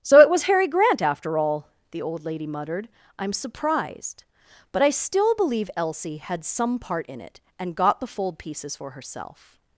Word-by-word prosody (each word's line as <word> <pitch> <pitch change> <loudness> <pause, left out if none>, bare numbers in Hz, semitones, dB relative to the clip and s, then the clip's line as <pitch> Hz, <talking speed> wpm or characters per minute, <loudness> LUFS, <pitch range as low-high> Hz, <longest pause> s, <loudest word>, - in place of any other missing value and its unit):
"So 280 +1 +10
it 300 -1 +13
was 350 -3 +2
Harry 380 -1 +4
Grant 385 +8 +4
after 155 +2 -1
all!" 150 -1 -1 0.2
the 165 - -8
old 165 0 -6
lady 160 -1 -6
muttered. 160 +8 -7 0.3
"I'm 200 0 -4
surprised. 300 +7 -3 0.5
But - - -1
I 285 - +7
still 400 - +2
believe 240 - -1
Elsie 160 -1 -4
had 165 +1 -7
some 240 +4 -1
part 170 -7 -5
in 130 -2 -13
it - - -18 0.2
and 180 -2 -6
got 185 0 +3
the 255 - -7
fold 190 -7 -6
pieces 145 -2 -8
for 140 0 -10
herself. 135 -2 -14
180 Hz, 185 wpm, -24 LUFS, -, 0.5 s, it